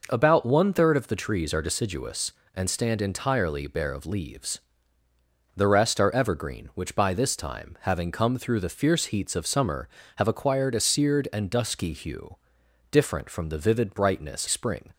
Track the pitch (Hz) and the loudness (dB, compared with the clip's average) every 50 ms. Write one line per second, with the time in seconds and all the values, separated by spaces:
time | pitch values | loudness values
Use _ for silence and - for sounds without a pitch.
0 | - - 131 120 151 151 165 156 - 117 135 156 190 202 185 - 165 160 151 139 | -4 -2 2 4 6 6 6 6 4 4 4 4 4 4 4 4 4 4 4 2
1 | 113 - 110 - - - 107 92 80 73 - 80 78 87 - - 120 104 87 67 | 0 -2 -6 -4 -2 -2 0 0 0 0 -2 -2 0 -2 -2 -2 -4 -4 -4 -8
2 | 60 57 - - - - _ _ _ _ _ 95 95 92 - - 120 117 113 104 | -8 -8 -6 -6 -6 -6 _ _ _ _ _ -4 -4 -2 -2 -2 0 0 0 0
3 | 101 98 92 - - 135 131 127 92 80 73 71 71 71 - 80 78 71 67 73 | 0 -2 -2 -2 -2 0 2 2 2 0 -2 -4 -6 -4 -4 -4 -2 -2 -4 -6
4 | - 78 104 101 80 65 57 - - - - - _ _ _ _ _ _ _ _ | -6 -6 -4 -4 -6 -8 -12 -12 -8 -8 -10 -10 _ _ _ _ _ _ _ _
5 | _ _ _ _ _ _ _ _ _ _ _ - 101 101 101 101 113 - - - | _ _ _ _ _ _ _ _ _ _ _ 2 4 6 6 6 6 4 2 2
6 | 101 98 - 127 131 110 85 - 82 71 62 55 - - _ - 90 - - - | 2 4 4 2 0 0 -2 -4 -6 -10 -10 -12 -16 -14 _ -8 -8 -4 0 0
7 | 101 95 92 95 135 - - - - 73 60 53 - - - - - 95 92 85 | 2 2 2 0 0 -2 -2 -6 -8 -10 -10 -10 -14 -16 -20 -6 -2 -2 0 0
8 | 85 85 85 - 110 120 127 123 - - 117 107 90 82 - - - 151 170 160 | -2 -4 -2 0 0 0 0 -2 -2 -2 0 0 0 -4 -4 0 2 2 2 2
9 | - - - 101 92 - - 90 90 - - 143 135 92 73 65 67 - _ - | 0 -2 -4 -4 -4 -4 -4 -4 -4 0 0 0 0 0 -2 -4 -8 -12 _ -20
10 | - - _ - 101 110 110 - - 139 135 135 135 135 117 107 - - - 147 | -20 -20 _ 0 0 0 0 0 0 0 2 2 0 0 0 0 0 0 2 2
11 | 147 143 143 143 131 - - 104 104 90 - 120 120 - - - - 85 73 - | 2 2 2 2 0 -2 -4 -4 -2 0 0 -2 0 -2 -4 -4 -4 -4 -4 -6
12 | - 78 64 - - 76 - _ _ _ _ _ _ _ _ _ _ _ - 147 | -8 -10 -10 -10 -12 -16 -18 _ _ _ _ _ _ _ _ _ _ _ 4 4
13 | 139 - - 73 - - - - 85 78 80 - - 110 113 117 117 101 - - | 4 4 -4 -6 -6 -8 -8 -8 -6 -4 -6 0 2 2 2 2 0 -2 0 2
14 | 98 98 95 - 76 76 - - - - - - - 123 85 - - - - | 2 2 2 0 -6 -10 -8 -8 -4 -4 -4 -4 -2 -4 -4 -4 -8 -16 -20